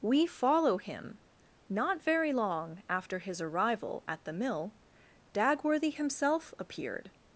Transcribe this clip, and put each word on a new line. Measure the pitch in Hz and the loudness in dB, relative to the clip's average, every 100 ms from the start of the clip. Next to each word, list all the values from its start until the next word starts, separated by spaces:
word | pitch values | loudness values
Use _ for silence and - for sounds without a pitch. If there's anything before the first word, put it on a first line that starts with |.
We | 208 277 | 4 4
follow | 330 - 254 320 311 185 | 2 2 2 4 4 0
him. | - 110 - - - _ - _ - | -4 -10 -12 -14 -20 _ -20 _ -6
Not | 202 302 370 | -2 0 0
very | - 330 311 | 2 2 2
long | 262 208 160 165 170 - | 2 0 -2 -4 -12 -4
after | 185 - 185 | -4 -2 -6
his | 190 175 | -4 -4
arrival | 160 170 220 220 - - - | -2 2 2 0 -2 -6 -6
at | 160 | -8
the | - | -6
mill, | 165 254 165 180 - - - - - - | -4 -2 -2 -4 -10 -20 -20 -20 -20 -6
Dagworthy | 202 247 294 302 302 311 | 2 2 4 2 2 0
himself | 285 294 - 285 320 - - | 0 -4 0 2 2 -2 -14
appeared. | 180 - 135 95 196 _ _ | -10 -8 -6 -6 -10 _ _